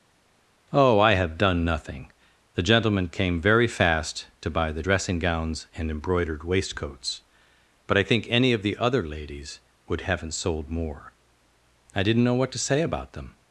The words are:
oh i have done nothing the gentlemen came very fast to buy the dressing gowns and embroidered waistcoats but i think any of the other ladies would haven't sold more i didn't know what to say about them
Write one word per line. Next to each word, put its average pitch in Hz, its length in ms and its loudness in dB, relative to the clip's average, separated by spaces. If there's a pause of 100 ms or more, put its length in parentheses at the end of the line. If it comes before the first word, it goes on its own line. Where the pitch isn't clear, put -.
(720)
oh 131 280 6
i 107 160 6
have 85 240 0
done 90 260 2
nothing 76 480 -4 (400)
the - 80 -2
gentlemen 101 480 4
came 87 320 0
very 113 260 4
fast 82 600 0 (160)
to 85 80 -4
buy 80 200 -2
the 78 120 -6
dressing 92 400 -2
gowns 80 560 -4
and 80 160 -4
embroidered 80 500 -2
waistcoats 82 800 -6 (640)
but 95 100 2
i 98 60 6
think 107 260 0
any 123 240 2
of 107 100 0
the 98 140 0
other 117 300 0
ladies 73 540 -12 (260)
would 85 140 -2
haven't 85 320 -4
sold 78 360 -4
more 80 440 -8 (840)
i 101 80 0
didn't 113 220 2
know 123 100 0
what 127 160 -2
to 117 80 -10
say 139 240 0
about 82 300 -6
them 67 240 -16 (140)